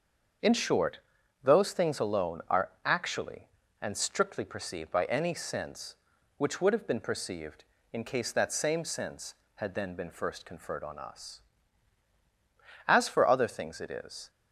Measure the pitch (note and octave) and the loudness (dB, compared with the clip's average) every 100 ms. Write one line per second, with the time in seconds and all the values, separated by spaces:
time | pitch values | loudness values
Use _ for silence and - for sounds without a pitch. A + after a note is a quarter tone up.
0 | _ _ _ _ D#3 A#3 - A#2+ D#2 - | _ _ _ _ 2 2 2 2 2 -2
1 | _ _ _ _ A#2+ E3 G3 - E3+ C#3 | _ _ _ _ 6 6 6 0 0 2
2 | A2 G#2 F2 E2+ - F#2 - _ - F3 | 0 2 0 -4 2 2 2 _ -2 0
3 | - - D2+ - - _ _ _ G#2+ G2+ | 0 -6 -6 -12 -18 _ _ _ -6 -4
4 | - - G3 - G#2+ G2+ - F2 D#2+ F2+ | -4 0 0 0 -8 -8 -10 -10 -2 0
5 | F2 C3 E3+ - - A2 D#2 - - - | 2 0 0 -4 -6 -6 -6 -10 -16 -16
6 | _ _ _ _ C#3+ - F#3+ A3+ G#3 A#2+ | _ _ _ _ -2 2 2 2 -2 -2
7 | - A2 - F2 D#2 - _ _ _ A#2 | -2 -6 -6 -8 -10 -12 _ _ _ -8
8 | A2+ C3 A2 - G2+ - D3+ E3 D#3 - | -4 -4 0 0 0 0 0 0 -4 -6
9 | F#2 C#2 - - _ - G#2 F#2+ F#2+ F2+ | -6 -8 -14 -16 _ -8 -6 -4 -6 -6
10 | F2 - F2+ - - E2 - D#2 D2+ D2 | -10 -4 -4 -4 -14 -14 -8 -6 -6 -10
11 | C2+ - - - _ _ _ _ _ _ | -12 -12 -16 -16 _ _ _ _ _ _
12 | _ _ _ _ _ _ - - - E3+ | _ _ _ _ _ _ -20 -10 4 4
13 | - - - C3 A2 - D#2+ - E2 C2 | 6 4 6 6 4 -2 -8 -8 -8 -8
14 | - - - _ _ | -10 -14 -16 _ _